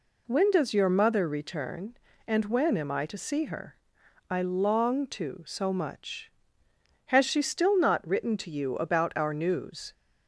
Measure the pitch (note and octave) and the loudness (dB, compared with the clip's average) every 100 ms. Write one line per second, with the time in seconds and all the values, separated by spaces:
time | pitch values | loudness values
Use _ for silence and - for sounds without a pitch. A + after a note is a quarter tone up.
0 | _ _ - B3+ G4+ F#4 C4 G#3 F#3+ F#3 | _ _ -2 2 4 4 4 2 4 4
1 | A3 A3 E3+ D3 - E3 C3+ D#3+ G#3 - | 4 2 0 -4 -6 -6 -6 -8 -10 -14
2 | _ _ - A3 G#3 A#3+ D#4+ F#3+ C#3+ C#3 | _ _ -2 0 0 0 2 0 0 -2
3 | D3+ G3+ - D4 C4+ - - _ _ _ | -4 -6 -4 -4 -4 -6 -10 _ _ _
4 | _ _ _ F#3 F#3 F3+ G3+ A3 A#3+ C4 | _ _ _ -2 -2 0 2 2 2 0
5 | C#4 - D3+ - D#3+ - F#3+ F#3 D#3 - | -4 -4 -6 -6 -12 -4 -2 0 -4 -6
6 | - - - _ _ _ _ _ _ _ | -12 -12 -14 _ _ _ _ _ _ _
7 | - C4 C4 D4+ C#4+ - F4+ G4+ B3+ F3 | 2 4 4 0 -2 2 2 4 4 2
8 | D#3+ F#3+ A#3+ A3 - D3 C3+ - D#3+ E3 | 0 -2 0 -4 -4 -4 -2 -2 0 2
9 | E3 - D3+ D3+ E3+ D#3+ - - - _ | 2 0 -2 0 -2 -2 -4 -12 -16 _
10 | _ _ | _ _